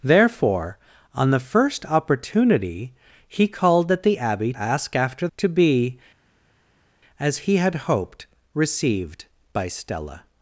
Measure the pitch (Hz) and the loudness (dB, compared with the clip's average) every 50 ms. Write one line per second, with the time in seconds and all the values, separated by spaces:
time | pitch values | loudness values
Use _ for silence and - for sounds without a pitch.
0 | - 131 156 190 226 233 - - - 113 95 90 80 87 95 _ _ _ _ _ | 4 4 6 6 6 4 2 0 0 0 0 0 -4 -8 -12 _ _ _ _ _
1 | _ _ _ 123 131 135 135 131 127 - - 214 262 285 - - - - 156 160 | _ _ _ 0 2 2 2 0 -2 0 2 2 2 2 -2 -8 -6 0 -2 -2
2 | - - 143 127 - - - 214 254 240 196 113 95 87 82 90 117 131 _ _ | 2 2 -2 -2 -2 -2 0 2 2 4 2 2 0 -4 -8 -8 -12 -12 _ _
3 | _ _ _ _ _ _ - - 208 202 - - 185 180 170 175 170 165 185 180 | _ _ _ _ _ _ 0 0 0 0 0 0 2 4 4 4 2 2 -2 0
4 | - 208 208 - 123 113 107 98 110 117 127 - 104 110 127 147 - - - 131 | 2 0 0 0 -2 -2 -2 -2 -2 -4 -4 -4 -4 -2 -2 -4 -4 -4 -2 -2
5 | 127 127 - - 175 170 _ - - 190 165 180 175 160 135 123 120 127 127 - | -2 -2 -2 -6 -6 -6 _ -2 -2 0 2 4 4 4 4 2 0 -2 -4 -12
6 | _ _ _ _ _ _ _ _ _ _ _ _ _ _ _ _ _ _ _ _ | _ _ _ _ _ _ _ _ _ _ _ _ _ _ _ _ _ _ _ _
7 | _ _ _ _ 147 147 143 - - - 196 185 180 190 165 147 - - 147 104 | _ _ _ _ -4 -4 -4 -4 -2 0 0 2 2 0 -2 -4 -2 -2 -2 -2
8 | 87 - - - - _ _ _ _ _ _ 147 156 151 - - - 131 107 95 | -2 -6 -12 -20 -20 _ _ _ _ _ _ -2 -2 -2 -2 -2 -2 0 0 -2
9 | 90 76 78 - - _ _ _ _ _ _ 104 92 90 - - - - 104 80 | -4 -8 -12 -20 -20 _ _ _ _ _ _ -6 -6 -4 -8 -12 -10 -10 -8 -8
10 | 76 73 71 - _ _ _ _ | -8 -10 -14 -18 _ _ _ _